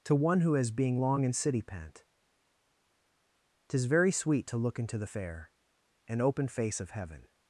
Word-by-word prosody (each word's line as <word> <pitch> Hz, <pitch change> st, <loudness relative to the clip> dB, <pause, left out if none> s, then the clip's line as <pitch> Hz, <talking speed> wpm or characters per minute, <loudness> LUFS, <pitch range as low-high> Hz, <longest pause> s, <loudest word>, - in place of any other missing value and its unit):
"To 150 Hz, -, +4 dB
one 170 Hz, +5 st, +4 dB
who 165 Hz, -3 st, +3 dB
has 125 Hz, -5 st, +1 dB
being 125 Hz, +2 st, 0 dB
long 135 Hz, +1 st, +2 dB
in 125 Hz, -1 st, +1 dB
city 125 Hz, -3 st, 0 dB
pent, 80 Hz, -7 st, -15 dB, 1.6 s
'Tis 130 Hz, -2 st, 0 dB
very 170 Hz, +8 st, +5 dB
sweet 155 Hz, -, 0 dB
to 120 Hz, -, -5 dB
look 120 Hz, +1 st, -2 dB
into 115 Hz, -1 st, -4 dB
the 105 Hz, -1 st, -6 dB
fair 85 Hz, -7 st, -10 dB, 0.6 s
And 115 Hz, +1 st, -3 dB
open 135 Hz, +1 st, +1 dB
face 115 Hz, -4 st, -3 dB
of 95 Hz, -3 st, -10 dB
heaven." 80 Hz, -, -11 dB
120 Hz, 175 wpm, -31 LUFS, 105-140 Hz, 1.6 s, very